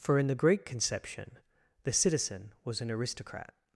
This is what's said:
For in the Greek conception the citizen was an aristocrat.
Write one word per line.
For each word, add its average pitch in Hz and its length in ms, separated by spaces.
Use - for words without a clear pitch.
For 143 160
in 139 80
the 135 160
Greek 180 240
conception - 720
the 131 100
citizen 107 600
was 113 160
an 117 80
aristocrat. - 640